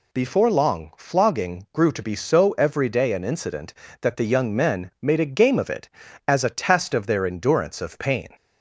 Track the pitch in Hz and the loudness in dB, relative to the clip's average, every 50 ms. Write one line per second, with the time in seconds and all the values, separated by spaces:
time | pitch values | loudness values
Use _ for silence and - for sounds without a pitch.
0 | _ _ _ 131 127 120 - 196 220 240 208 143 143 147 98 82 80 82 _ - | _ _ _ -4 -4 0 2 2 2 4 4 2 2 2 0 -4 -8 -16 _ -20
1 | - - - 180 202 226 165 113 92 87 90 90 101 _ _ 151 165 160 135 - | -14 -2 2 2 2 4 2 0 -4 -4 -6 -10 -12 _ _ 0 0 2 0 -2
2 | - 110 104 - - - 156 165 190 202 - - 143 151 151 147 135 117 107 120 | -6 -6 -6 -6 -2 2 4 4 4 4 2 2 0 0 2 -2 -2 0 0 0
3 | 135 127 101 92 90 107 156 170 - 95 80 73 76 - _ - - - - _ | 0 0 -2 -2 -2 -4 -4 -4 -6 -6 -6 -6 -10 -12 _ -20 -20 -20 -18 _
4 | - 120 - - 117 107 123 131 127 110 101 113 156 160 104 92 90 90 _ _ | -4 -2 0 0 0 2 2 0 0 0 0 0 0 0 0 -2 -6 -10 _ _
5 | - 139 160 156 160 143 131 190 220 262 269 151 98 - - - - _ _ - | -2 0 0 0 0 -2 2 2 4 4 4 0 -2 -2 -6 -10 -10 _ _ -20
6 | - - - - _ - 143 135 127 120 - - - - 185 175 - - - 120 | -20 -20 -20 -6 _ 0 2 2 0 -2 -4 -4 2 2 2 2 2 -2 -2 -2
7 | 101 110 107 98 95 90 90 85 85 131 160 127 82 71 - - 90 82 - _ | 0 0 0 0 0 -2 -4 -2 0 2 2 2 0 -4 -8 -8 -10 -10 -8 _
8 | - 135 135 107 - - - _ _ _ _ _ | -4 -2 -2 -2 -4 -12 -20 _ _ _ _ _